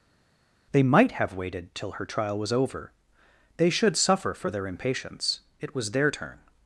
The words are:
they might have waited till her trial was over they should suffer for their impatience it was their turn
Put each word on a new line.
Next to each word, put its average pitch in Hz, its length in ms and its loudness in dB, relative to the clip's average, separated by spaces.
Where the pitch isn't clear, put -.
they 139 120 6
might 135 300 6
have 104 200 -2
waited 92 400 -8
till 98 200 -8
her 98 120 -6
trial 104 320 -2
was 107 160 -2
over 127 400 -2
they 170 140 4
should 196 260 2
suffer 185 380 2
for - 160 -6
their 98 160 -4
impatience - 760 -4
it - 140 -10
was 107 200 -4
their 139 180 2
turn 71 320 -8